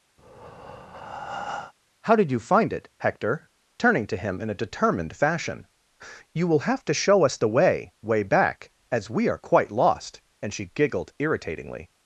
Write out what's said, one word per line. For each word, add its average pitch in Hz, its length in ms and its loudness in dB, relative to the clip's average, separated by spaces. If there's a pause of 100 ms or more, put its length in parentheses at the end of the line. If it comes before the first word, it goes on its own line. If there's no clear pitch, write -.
(2000)
How 220 120 4
did 190 160 0
you 123 80 0
find 185 320 0
it, - 160 -8 (140)
Hector?" 110 480 -2 (280)
turning 180 300 2
to - 80 -4
him 92 240 -6
in 110 100 -6
a 107 140 -4
determined 107 540 -2
fashion. 147 500 -2 (640)
"You 170 140 0
will 156 140 4
have 233 240 -2
to 160 80 -2
show 190 320 4
us 123 120 2
the 117 140 2
way 107 420 2 (120)
way 107 180 2
back, 101 500 0 (200)
as 110 180 -2
we 196 180 -2
are 92 120 -2
quite 147 320 2
lost!" - 500 0 (180)
and 107 140 -8
she 98 220 -10
giggled 110 420 -2
irritatingly. 76 720 -6 (160)